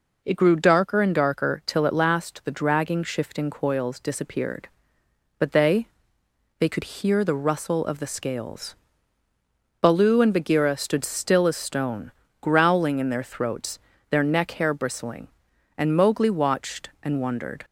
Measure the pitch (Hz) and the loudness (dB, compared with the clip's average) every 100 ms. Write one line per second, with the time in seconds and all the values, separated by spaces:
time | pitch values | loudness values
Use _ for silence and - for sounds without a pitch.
0 | _ _ - 185 180 160 175 170 190 208 | _ _ -6 2 4 6 6 4 4 0
1 | 202 160 139 139 143 147 - 160 151 156 | 2 2 0 0 -2 -2 -4 0 0 2
2 | 160 170 - - - - 147 151 160 170 | 2 0 -4 -10 -10 -2 0 0 0 -4
3 | 165 - 147 - 147 - 143 135 123 127 | -4 -6 -6 -4 -6 -4 -2 -2 -4 -6
4 | - 139 143 - 123 - - _ _ _ | -8 -6 -6 -6 -6 -8 -16 _ _ _
5 | _ _ _ _ 151 151 151 208 233 _ | _ _ _ _ 0 4 4 2 -2 _
6 | _ _ _ _ _ _ 160 - - - | _ _ _ _ _ _ -2 -2 -8 -4
7 | 196 202 190 143 147 151 - 165 - 147 | 0 0 0 0 -2 -2 -2 -2 -2 -6
8 | 139 - 135 123 113 - - - _ _ | -8 -8 -6 -6 -8 -12 -16 -18 _ _
9 | _ _ _ _ _ _ _ _ 170 170 | _ _ _ _ _ _ _ _ 4 6
10 | 208 233 226 180 160 156 147 143 - 147 | 4 4 4 2 2 2 2 -2 -4 -4
11 | - - - 180 175 156 - 143 131 110 | -4 -10 2 2 2 -2 -6 -4 -4 -6
12 | - _ _ _ 156 160 170 180 156 139 | -12 _ _ _ 2 4 6 4 0 0
13 | 131 123 131 - 120 107 - - _ _ | -2 -4 -6 -6 -4 -4 -10 -14 _ _
14 | _ 147 147 165 170 - 160 147 127 - | _ 0 2 0 -2 -2 -2 -2 -4 -6
15 | 120 - 57 _ _ _ _ - 156 156 | -10 -12 -16 _ _ _ _ -4 0 4
16 | 196 214 220 175 143 135 - - - _ | 4 4 0 2 0 0 -4 -14 -18 _
17 | 147 143 127 120 - - - | -4 -2 -2 -4 -6 -12 -16